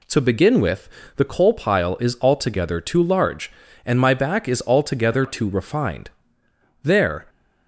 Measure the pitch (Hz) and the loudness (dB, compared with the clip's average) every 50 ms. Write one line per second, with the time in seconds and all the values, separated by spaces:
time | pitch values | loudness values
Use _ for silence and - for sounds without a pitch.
0 | _ _ - 151 127 123 117 110 165 220 262 208 107 82 92 - - - - - | _ _ -2 0 2 2 2 4 4 4 4 4 2 0 -2 -4 -8 -20 -20 -20
1 | - - _ - 135 - - - 175 208 226 - - 107 101 92 87 87 95 - | -20 -14 _ -4 -4 -2 2 2 2 2 2 2 -2 0 0 0 0 -2 -2 -2
2 | 120 120 120 - - 131 147 143 - 127 101 95 87 82 87 85 - - - 175 | -2 -4 -2 2 2 2 2 2 -2 -4 -4 -4 -4 -2 -4 -6 -4 -2 0 0
3 | 170 170 185 190 151 120 - 78 - - - - - - - - _ 127 123 127 | 2 2 2 0 0 -2 -2 -8 -14 -16 -16 -20 -20 -20 -20 -14 _ -2 0 2
4 | 127 127 131 123 135 143 185 220 - 127 123 117 - - 123 143 147 - 151 123 | 2 2 2 0 -2 -2 -2 -4 -2 -4 -4 -4 0 2 2 2 2 0 -4 0
5 | 113 113 113 131 135 - - - 113 101 95 95 - - - 151 143 104 73 55 | 0 0 0 0 -2 -2 -4 -4 -4 -2 -2 -4 -6 -4 -6 -4 -4 -4 -6 -8
6 | - - _ _ _ _ _ _ _ _ _ _ _ _ _ _ - 139 190 208 | -14 -20 _ _ _ _ _ _ _ _ _ _ _ _ _ _ -2 0 2 2
7 | 160 87 76 76 - - _ _ _ _ _ _ _ | 2 0 -2 -6 -12 -18 _ _ _ _ _ _ _